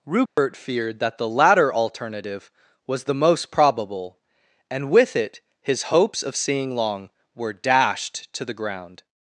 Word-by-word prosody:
Rupert 220 - 0
feared 115 -4 -5
that 115 0 -2
the 115 - -3
latter 120 +7 +6
alternative 105 -4 -5 0.4
was 130 -1 -4
the 140 +1 -2
most 160 +3 +2
probable, 100 - +1 0.5
and 135 +2 -6
with 245 - +6
it 465 0 -3 0.2
his - - -1
hopes - - +2
of - - -7
seeing 135 -2 -2
long 105 -5 -3 0.3
were 115 -2 -6
dashed 130 +7 +1
to - - -6
the 125 -2 -7
ground. 95 -5 -9
120 Hz, 150 wpm, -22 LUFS, 105-140 Hz, 0.5 s, latter